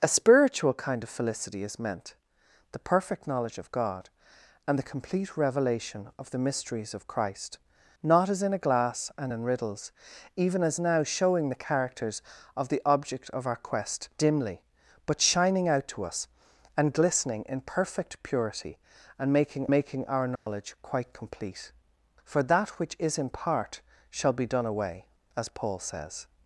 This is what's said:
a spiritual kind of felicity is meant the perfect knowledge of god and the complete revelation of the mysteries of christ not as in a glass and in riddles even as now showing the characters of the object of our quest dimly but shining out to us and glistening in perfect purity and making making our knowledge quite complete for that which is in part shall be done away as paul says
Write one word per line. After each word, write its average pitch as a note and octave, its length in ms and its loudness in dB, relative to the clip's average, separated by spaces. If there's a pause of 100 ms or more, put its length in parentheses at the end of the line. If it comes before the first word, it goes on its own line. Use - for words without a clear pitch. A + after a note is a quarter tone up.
a D#3+ 40 4
spiritual A#3+ 640 6
kind A#2+ 300 -4
of A2+ 80 -12
felicity A2 500 -4
is G2+ 160 -8
meant G#2 380 -6 (560)
the - 80 -10
perfect - 480 0
knowledge B2 320 -2
of - 120 -14
god G2 380 -2 (580)
and C#3+ 120 2
the - 100 -6
complete F#3+ 480 -4
revelation B2 800 0
of - 140 -12
the B2+ 80 -4
mysteries B2 560 -4
of G2+ 100 -12
christ - 540 -4 (420)
not E3+ 260 6
as G3 140 0
in G3 100 0
a G3 60 0
glass A#2+ 580 0
and C3 160 -4
in A#2 140 -4
riddles A#2+ 480 -2 (460)
even F3+ 260 2
as F3 160 0
now E3+ 240 4
showing F3 460 2
the - 160 -6
characters B2+ 560 -2 (340)
of C3 140 -2
the D3 160 0
object C#3+ 460 2
of B2+ 140 -6
our A#2+ 120 -2
quest - 580 -6
dimly D3 460 2 (440)
but D3 140 -2
shining F3+ 480 4
out C#3 200 2
to - 160 -8
us - 240 -8 (500)
and D3 160 4
glistening C#3 560 2
in C3+ 100 -4
perfect - 640 -4
purity A2+ 560 -2 (400)
and C3+ 160 2
making C#3+ 380 2
making C#3 340 2
our C3 220 0
knowledge G#2+ 560 -8
quite - 300 -4
complete - 580 -12 (520)
for C#3+ 200 0
that E3+ 360 2
which E3 200 -4
is D#3+ 180 -2
in C3+ 140 -2
part - 500 -4 (300)
shall C#3 220 2
be B2 120 0
done A#2 220 0
away G2 400 -4 (280)
as A#2 140 -4
paul G2 300 -4
says - 480 -10 (180)